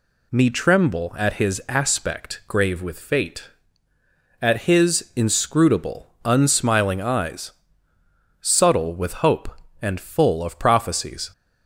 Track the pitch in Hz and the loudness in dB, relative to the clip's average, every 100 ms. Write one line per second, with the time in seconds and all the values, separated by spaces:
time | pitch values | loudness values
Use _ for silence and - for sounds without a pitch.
0 | _ _ _ 120 127 - - 190 165 85 | _ _ _ 2 2 2 2 4 4 0
1 | 85 - 104 - 104 95 - 127 139 - | -6 -2 -4 0 -2 -2 -4 -2 -2 -4
2 | - - - - _ 104 98 87 90 80 | -4 -8 -12 -16 _ 0 0 -2 -8 -12
3 | - 143 85 - - _ _ _ _ _ | -2 -2 -2 -10 -20 _ _ _ _ _
4 | _ _ _ _ 117 117 - 175 175 165 | _ _ _ _ -2 0 2 2 4 0
5 | - - 110 - - 151 160 101 76 - | -4 -2 0 0 -2 2 4 4 -2 -10
6 | - _ 117 123 139 - 120 110 101 95 | -16 _ 0 2 2 2 2 2 2 -2
7 | 110 127 82 - - _ _ _ _ _ | -2 -2 -4 -8 -16 _ _ _ _ _
8 | _ _ _ _ - - 175 113 82 87 | _ _ _ _ -2 2 4 2 -2 -4
9 | 90 - 160 - - - - _ 104 92 | -6 0 0 0 -4 -12 -20 _ -6 -6
10 | - - 143 82 85 - 123 117 92 82 | -6 0 2 0 -6 -2 2 2 0 -8
11 | - - - _ _ _ | -8 -12 -14 _ _ _